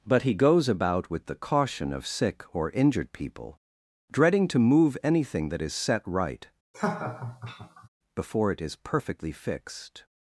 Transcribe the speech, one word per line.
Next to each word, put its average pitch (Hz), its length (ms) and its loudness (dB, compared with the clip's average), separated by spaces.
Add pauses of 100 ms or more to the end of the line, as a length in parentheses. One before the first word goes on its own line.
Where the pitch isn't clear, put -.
But 120 180 2
he 127 100 2
goes 143 340 4
about 90 420 0
with 82 180 -6
the 78 80 -6
caution 123 580 -2
of 67 140 -8
sick - 360 -4 (120)
or 80 160 -2
injured 120 420 0
people, 58 460 -12 (520)
dreading 175 380 4
to 131 100 2
move 135 440 6
anything 135 460 0
that 76 120 -4
is 78 120 -4
set 113 320 0
right, 87 420 -4 (1700)
before 107 360 -2
it 82 100 -6
is 78 160 -8
perfectly - 540 -6
fixed. - 760 -12 (200)